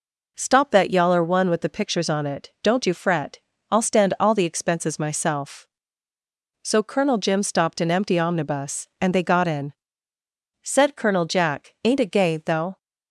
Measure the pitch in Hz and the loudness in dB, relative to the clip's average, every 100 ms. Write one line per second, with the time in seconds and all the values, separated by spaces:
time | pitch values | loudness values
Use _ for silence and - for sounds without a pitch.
0 | _ _ _ - - 269 285 202 170 180 | _ _ _ -12 2 2 4 2 4 2
1 | 175 175 165 185 185 170 170 - 208 175 | 4 2 2 0 0 0 -4 -6 -4 -4
2 | 165 151 143 139 - _ 208 254 190 170 | -2 -2 -4 -8 -14 _ 0 0 0 -2
3 | 202 165 139 - _ _ _ 208 - 226 | -2 -2 -4 -14 _ _ _ -2 2 2
4 | 196 - 208 214 170 - - 170 160 151 | 2 2 2 2 0 -2 -2 -2 -4 -4
5 | 151 151 170 147 139 - _ _ _ _ | -6 -2 -2 -2 -6 -14 _ _ _ _
6 | _ _ _ _ _ _ - 214 208 - | _ _ _ _ _ _ -2 -2 0 -2
7 | 285 233 202 196 202 - 165 - 165 180 | 0 0 0 0 0 0 0 -2 -2 0
8 | 208 175 165 170 147 143 143 - - _ | 0 0 0 -2 -4 -6 -6 -10 -14 _
9 | 185 180 170 180 175 147 143 _ _ _ | 0 0 2 0 0 -4 -8 _ _ _
10 | _ _ _ _ _ _ - - 285 - | _ _ _ _ _ _ -2 2 2 2
11 | 220 190 165 185 165 139 - _ 220 277 | 0 0 0 0 0 -2 -10 _ 0 0
12 | 202 208 180 160 - 160 175 190 _ _ | 0 2 0 0 -2 -2 -4 -8 _ _
13 | _ | _